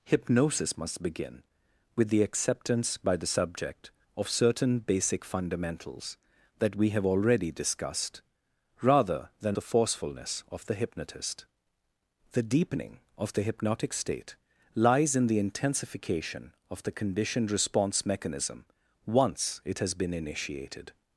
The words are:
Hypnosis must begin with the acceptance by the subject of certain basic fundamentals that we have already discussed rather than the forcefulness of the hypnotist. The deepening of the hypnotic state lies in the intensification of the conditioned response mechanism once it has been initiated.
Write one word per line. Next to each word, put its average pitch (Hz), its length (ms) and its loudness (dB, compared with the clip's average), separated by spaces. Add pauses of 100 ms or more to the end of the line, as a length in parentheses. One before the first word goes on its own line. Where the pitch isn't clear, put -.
Hypnosis 131 720 2
must 82 260 -6
begin 67 400 -6 (520)
with 113 140 2
the 107 140 4
acceptance - 760 0
by 92 200 2
the 85 100 -4
subject - 640 -2 (260)
of 104 120 -2
certain 123 500 2
basic 95 440 0
fundamentals 87 920 -6 (420)
that 104 160 0
we 107 140 4
have 101 160 0
already 95 460 4
discussed - 720 -6 (600)
rather 113 480 4 (100)
than 104 180 0
the 98 80 -2
forcefulness - 880 -2
of 90 180 -12
the 110 80 -2
hypnotist. - 720 -8 (840)
The 123 120 0
deepening 104 580 -2 (160)
of - 160 -4
the 104 100 0
hypnotic 110 500 -2
state - 440 -6 (380)
lies 131 400 6
in 127 120 4
the 110 120 4
intensification 95 1120 -4 (180)
of 92 120 -10
the 104 80 -4
conditioned 107 600 -2
response 101 540 2
mechanism 71 600 -4 (400)
once 113 600 2
it 95 140 -4
has 92 160 -2
been 90 180 -2
initiated. 73 800 -8 (240)